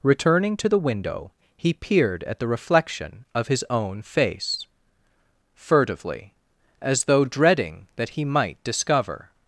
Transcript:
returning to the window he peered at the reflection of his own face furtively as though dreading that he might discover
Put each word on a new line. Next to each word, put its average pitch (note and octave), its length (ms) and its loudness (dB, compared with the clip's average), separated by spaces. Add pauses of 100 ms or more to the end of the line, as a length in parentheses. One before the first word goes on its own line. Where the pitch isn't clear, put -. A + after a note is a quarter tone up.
returning F3 540 2
to A3 120 -2
the G#3 100 4
window G#2+ 520 -4 (240)
he E3+ 180 0
peered G#2+ 500 0
at - 160 -8
the A#2+ 80 -2
reflection A#2 760 -2 (100)
of A#2 140 -2
his A#2 200 0
own G#2 320 -4
face - 640 -2 (880)
furtively G#2 800 -2 (480)
as C3 220 -2
though C#3 220 4
dreading B2+ 720 0
that A#2 120 -4
he D#3 140 -6
might C#3 400 -2
discover A#2+ 680 -2 (160)